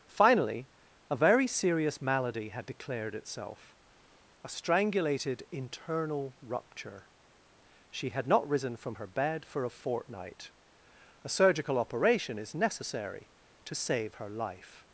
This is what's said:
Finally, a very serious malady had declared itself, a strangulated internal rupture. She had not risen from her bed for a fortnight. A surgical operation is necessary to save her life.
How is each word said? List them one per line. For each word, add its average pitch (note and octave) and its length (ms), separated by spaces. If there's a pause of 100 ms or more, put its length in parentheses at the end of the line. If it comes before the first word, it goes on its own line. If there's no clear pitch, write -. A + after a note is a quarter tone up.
Finally, C3+ 600 (420)
a D3 60
very G3+ 320
serious D#3+ 540
malady B2 500
had A2+ 180
declared A2 500
itself, - 600 (680)
a - 60
strangulated E3+ 1000
internal D3 920
rupture. G#2+ 640 (840)
She - 200
had C3 180
not F3 200
risen C3 280
from A2+ 200
her G#2 140
bed D3 380
for C3+ 200
a A#2+ 40
fortnight. A2 840 (720)
A - 60
surgical D3+ 500
operation C3 580
is G#2+ 180
necessary A2 760 (360)
to - 100
save A2+ 400
her G#2+ 140
life. G2+ 540 (100)